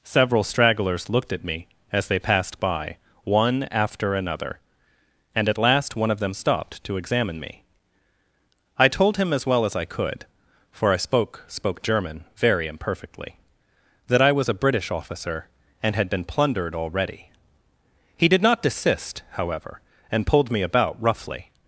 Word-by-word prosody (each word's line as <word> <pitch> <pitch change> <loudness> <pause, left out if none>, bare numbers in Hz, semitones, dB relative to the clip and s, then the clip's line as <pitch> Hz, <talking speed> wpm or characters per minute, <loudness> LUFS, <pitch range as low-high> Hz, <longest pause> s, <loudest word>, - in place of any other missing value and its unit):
Several 125 -6 +4
stragglers 105 -6 +2
looked 120 +3 0
at 95 - -5
me, 85 0 -5 0.2
as - - 0
they - - +1
passed - - +1
by, - - -3 0.3
one 115 +6 +2
after 105 -2 -1
another, 90 -5 -5 0.8
and 110 -1 +2
at 105 0 +2
last 130 +5 +3
one 110 -1 0
of 105 - -2
them 100 -2 -2
stopped 100 - -2
to 100 - -4
examine 95 -2 -2
me. 75 - -13 1.1
I 130 - +9
told 195 +9 +2
him 195 -4 +1
as 135 -3 0
well 125 -3 +3
as 105 - -2
I - - -2
could, - - -5 0.5
for - - +1
I - - +3
spoke - - -1
spoke - - -5
German 90 -8 -2
very 80 -1 +2
imperfectly, 80 0 -8 0.7
that 125 +1 +4
I 140 +1 +8
was 140 -3 0
a 115 - +1
British 115 -3 +1
officer, 80 -2 -6 0.4
and 110 -1 +1
had 105 -4 0
been 90 -3 -3
plundered 90 - -1
already; 85 +3 -4 0.9
he 170 - +5
did 185 +1 +5
not 230 +2 +4
desist, 145 -7 -1
however, 85 -2 -6 0.3
and 110 -1 -1
pulled 145 -4 +4
me 110 -5 0
about 90 -2 +2
roughly. - - -2
110 Hz, 160 wpm, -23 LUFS, 90-130 Hz, 1.1 s, I